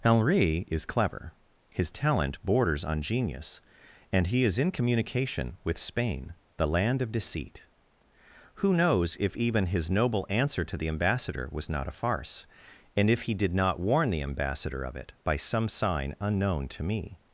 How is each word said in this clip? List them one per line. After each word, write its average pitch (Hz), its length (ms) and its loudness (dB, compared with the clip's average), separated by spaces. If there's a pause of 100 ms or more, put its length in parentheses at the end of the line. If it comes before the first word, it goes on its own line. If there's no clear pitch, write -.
Henri 113 640 4
is 80 200 -2
clever, - 460 -2 (360)
his - 220 -2
talent 92 520 0
borders 92 400 2
on 78 200 -2
genius, 98 580 -4 (540)
and 90 140 4
he 123 180 2
is 95 120 2
in 165 140 2
communication 120 920 -2
with 82 120 0
Spain, 80 560 -4 (220)
the 76 120 2
land 107 340 2
of 113 100 -2
deceit. - 520 -6 (920)
Who 196 160 2
knows 151 480 4
if 98 160 0
even 113 300 2
his 85 260 0
noble 110 380 2
answer 107 340 0
to - 140 -6
the 78 100 -2
ambassador 78 640 -2
was 76 180 -6
not 71 180 -2
a - 40 -8
farce, - 540 -4 (500)
and 104 140 4
if 117 140 2
he 113 100 -2
did 92 200 0
not 95 280 2
warn 131 280 2
the 78 120 0
ambassador 69 600 -4
of 65 120 -8
it - 160 -12 (140)
by 78 100 2
some 113 320 0
sign 76 540 -2
unknown 98 480 0
to - 140 -8
me? 104 360 -4 (140)